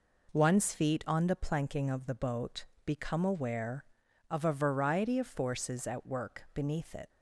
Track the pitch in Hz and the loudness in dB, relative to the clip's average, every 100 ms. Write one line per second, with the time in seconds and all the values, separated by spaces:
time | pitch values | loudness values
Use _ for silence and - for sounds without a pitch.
0 | _ _ - 151 156 202 - - 151 156 | _ _ -4 4 6 6 2 0 2 2
1 | - 160 175 180 - 156 139 147 139 131 | 0 0 2 0 0 0 0 -2 -2 -2
2 | 131 123 127 120 - - - _ - 147 | -4 -4 -2 -2 -4 -8 -14 _ -4 -4
3 | - 160 185 190 123 117 113 135 - _ | -2 0 0 0 -2 -2 -4 -6 -12 _
4 | _ _ _ 160 165 143 147 135 139 170 | _ _ _ 0 0 2 2 2 2 2
5 | 220 254 247 - 127 123 - 123 110 123 | 2 0 -2 -2 -2 -2 -4 -4 -4 -6
6 | - 131 107 - - - 143 160 - - | -4 -4 -4 -10 -10 -4 -2 -2 -6 -12
7 | - _ | -14 _